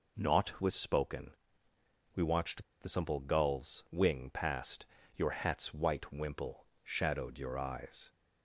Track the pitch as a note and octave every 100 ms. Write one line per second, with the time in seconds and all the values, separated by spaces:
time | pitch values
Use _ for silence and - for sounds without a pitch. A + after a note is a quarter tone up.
0 | _ - F#2+ E2 - - F#2+ - - D#2
1 | C#2 C2 B1+ - _ _ _ _ _ _
2 | _ - D#2+ E2 - - - _ F#2+ F#2
3 | E2 D2 C#2 D#2+ D2 C#2 - - - E2+
4 | F#2 C2+ C2 - D#2 C2+ - - - -
5 | - - D#2 - D#2+ D#2 - D2+ D#2+ D2
6 | - C#2+ D2+ C#2+ C2+ - - _ - -
7 | D#2+ C#2 B1 C#2 C2 C2 C2+ B1 B1 -
8 | - _ _ _